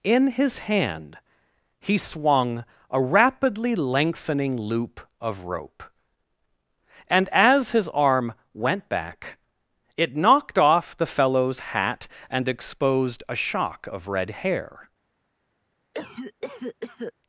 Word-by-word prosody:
In 250 +6 +4
his 265 +1 -1
hand 105 - -3 0.6
he 205 +1 0
swung 135 -9 +1 0.3
a 130 - 0
rapidly 235 - +3
lengthening 140 - -1
loop 115 +2 -5 0.2
of 105 -6 -7
rope 90 - -9 1.2
and 185 +1 +3
as 260 0 +5
his 225 -6 +1
arm 130 -5 +1 0.2
went 145 - -3
back - - -7 0.6
it 165 -3 0
knocked 235 - +4
off 170 +1 +4
the 165 - 0
fellow's 130 -3 +1
hat - - -3 0.2
and 130 0 -3
exposed 130 0 -1
a - - -6
shock - - -3
of 100 -1 -11
red 95 -2 -3
hair. 190 -1 -6
140 Hz, 105 wpm, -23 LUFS, 125-200 Hz, 1.2 s, as